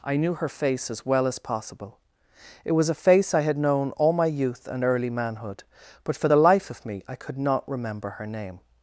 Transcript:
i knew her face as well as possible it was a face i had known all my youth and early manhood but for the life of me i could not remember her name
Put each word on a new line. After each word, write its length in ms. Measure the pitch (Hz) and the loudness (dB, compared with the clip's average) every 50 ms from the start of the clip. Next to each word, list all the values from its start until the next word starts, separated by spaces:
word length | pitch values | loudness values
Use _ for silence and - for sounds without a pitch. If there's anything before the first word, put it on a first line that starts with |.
| - | -4
i 140 | - 139 | -2 -2
knew 160 | 143 156 170 175 | 0 0 0 -2
her 140 | - 165 143 | -2 -4 -6
face 400 | - - 151 139 131 123 - - | -4 -2 -2 -2 -2 -2 -6 -8
as 160 | 113 107 - | -10 -8 -2
well 220 | 131 135 131 131 | 0 2 2 2
as 100 | 131 123 | 0 -2
possible 600 | - - - 120 110 - - 110 - 104 101 - _ _ _ _ _ _ _ _ _ - - - - _ | -6 -6 -6 -6 -6 -6 -10 -16 -16 -16 -16 -16 _ _ _ _ _ _ _ _ _ -20 -20 -20 -12 _
it 60 | - | 0
was 180 | 160 160 156 160 | 0 2 2 0
a 60 | 156 | -2
face 400 | - - 185 180 196 190 - - | 2 6 6 6 6 6 2 0
i 60 | 160 | 2
had 180 | 147 156 143 147 | 2 2 0 2
known 320 | 147 147 143 139 139 135 | 2 2 2 2 0 -4
all 220 | - - 151 156 175 | -2 2 2 2 4
my 120 | 170 165 | 2 0
youth 420 | 165 151 143 135 127 120 - _ | 0 0 0 -2 -2 -2 -6 _
and 160 | - - 127 123 | -10 -6 -2 0
early 280 | 127 127 123 120 120 | 2 2 0 -2 -2
manhood 520 | 120 120 117 117 110 110 113 104 98 - - _ _ - - - - _ _ | -4 -4 -4 -6 -6 -8 -10 -12 -12 -12 -18 _ _ -20 -20 -20 -20 _ _
but 140 | - 143 | -6 -4
for 100 | - - | -2 2
the 120 | 147 147 | 4 6
life 340 | 151 156 170 190 196 - - | 6 8 6 6 4 0 -8
of 140 | 123 - - | -16 -12 -10
me 180 | 113 104 95 - - | -10 -10 -10 -10 -12
i 80 | 127 | -14
could 200 | - - - 131 | -12 -10 -10 -6
not 300 | 135 139 143 135 131 - | -2 0 0 0 0 -2
remember 440 | - 139 123 120 113 107 104 98 101 | -6 -6 -6 -4 -6 -6 -6 -8 -10
her 160 | - - 110 | -10 -10 -10
name 340 | 107 110 110 104 92 92 95 _ _ _ _ | -10 -8 -8 -10 -10 -12 -16 _ _ _ _